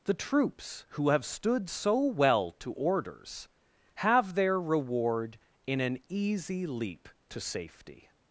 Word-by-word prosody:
The 200 - +2
troops 280 +7 -1
who 145 -1 +1
have 150 +1 +3
stood 225 -3 -1
so 210 +7 +1
well 135 - +4
to - - -10
orders - - -3 0.5
have 220 -3 +4
their 190 -1 +3
reward 120 -8 -1 0.3
in 135 0 -1
an 130 0 0
easy 190 -2 -3
leap 115 - -7 0.2
to - - -9
safety. - - -9
170 Hz, 130 wpm, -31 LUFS, 125-205 Hz, 0.5 s, well